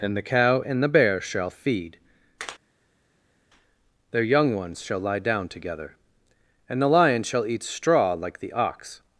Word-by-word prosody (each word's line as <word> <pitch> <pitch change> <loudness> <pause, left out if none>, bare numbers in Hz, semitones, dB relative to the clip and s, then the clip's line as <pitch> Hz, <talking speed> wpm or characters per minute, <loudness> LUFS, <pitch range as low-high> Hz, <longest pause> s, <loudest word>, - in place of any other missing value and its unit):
And 100 0 -3
the 100 - -4
cow 125 0 +3
and 135 -1 -2
the - - +4
bear 95 -9 +4
shall 90 0 -5
feed; 90 -11 -5 2.1
their 115 0 +1
young 140 0 +3
ones 90 -3 -9
shall 95 - -5
lie 100 +1 -3
down 100 -4 -2
together: - - -11 0.7
and 125 +2 -3
the 140 - +4
lion 150 -7 +5
shall 120 +3 -2
eat 115 -1 -5
straw 160 - +2
like 85 +1 -9
the - - -11
ox. - - -4
115 Hz, 155 wpm, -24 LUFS, 95-135 Hz, 2.1 s, lion